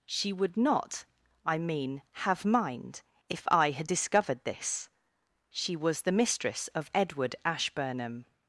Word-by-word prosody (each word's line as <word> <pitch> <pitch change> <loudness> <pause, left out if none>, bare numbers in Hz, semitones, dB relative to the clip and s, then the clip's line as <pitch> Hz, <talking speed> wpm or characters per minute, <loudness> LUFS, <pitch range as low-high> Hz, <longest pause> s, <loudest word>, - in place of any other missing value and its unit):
She 200 -1 0
would 190 -1 -1
not, 275 +6 +2 0.4
I 160 - +2
mean, 145 -5 -3
have 190 0 -1
mind 205 - +1 0.3
if - - -6
I 155 -4 +7
had 155 +3 -6
discovered 180 - +2
this - - -3 0.7
she 180 - 0
was 165 -1 0
the 185 - +2
mistress 230 +5 +2
of 160 -3 -4
Edward 165 -10 +1
Ashburnham. 125 -7 -2
165 Hz, 135 wpm, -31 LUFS, 140-195 Hz, 0.7 s, I